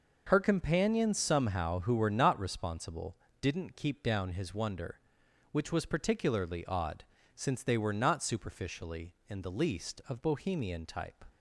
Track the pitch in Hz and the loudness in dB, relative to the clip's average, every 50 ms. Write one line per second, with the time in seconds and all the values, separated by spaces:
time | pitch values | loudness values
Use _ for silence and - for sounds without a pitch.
0 | _ _ _ _ _ - 185 196 190 - 208 180 - 143 165 180 196 214 226 226 | _ _ _ _ _ 4 4 6 6 4 2 2 2 2 4 4 4 4 4 2
1 | 226 220 202 - - - 160 143 131 110 95 95 85 82 87 90 85 113 123 113 | 2 2 2 0 2 4 4 4 4 2 2 0 0 2 0 0 2 2 2 4
2 | 110 107 101 110 143 180 - - 98 92 - - - 87 82 82 - - 80 82 | 4 4 4 6 6 6 4 4 -4 -6 -4 -4 -4 -4 -4 -6 -8 -10 -8 -8
3 | 85 85 - _ _ _ _ _ - 135 143 185 170 - - - - 151 131 _ | -8 -10 -10 _ _ _ _ _ 0 0 0 0 -6 -8 -10 -4 -4 -4 -4 _
4 | - 120 110 101 95 92 85 95 98 85 90 104 113 107 98 85 85 82 - _ | 0 0 0 0 0 -2 -4 -4 -6 -6 -4 -2 -2 -2 -2 -4 -6 -8 -10 _
5 | _ _ _ _ _ _ _ _ _ _ - 151 147 - 170 165 - - - 160 | _ _ _ _ _ _ _ _ _ _ -4 -4 -2 0 -2 -2 0 0 -4 -2
6 | - - 233 220 - 156 117 104 90 82 87 85 85 - 95 90 82 78 85 - | 0 0 0 2 2 2 2 2 0 -2 -4 -6 -4 -2 -2 -2 -2 -2 -6 -10
7 | - _ _ _ _ _ _ - - 143 131 - - - 120 113 107 107 101 104 | -16 _ _ _ _ _ _ -6 -2 -2 -2 -2 0 0 2 2 2 0 0 2
8 | 120 147 147 139 - - 123 107 - 104 - - 95 85 - - 92 82 82 82 | 2 2 2 0 -2 -4 -4 -4 -4 -10 -8 -8 -8 -8 -8 -10 -8 -8 -8 -8
9 | 82 87 _ _ _ _ 107 98 90 92 90 113 165 180 104 82 - - - - | -10 -12 _ _ _ _ -10 -6 -6 -6 -2 -2 -2 -2 -2 -4 -8 -10 -12 -14
10 | - - 131 117 - 160 147 - - 190 190 165 117 92 87 82 82 - - 87 | -10 -10 -10 -4 -2 -2 -2 -2 -2 -4 -4 -2 -4 -4 -4 -6 -8 -8 -8 -8
11 | 85 82 - _ - - _ _ | -8 -8 -12 _ -20 -20 _ _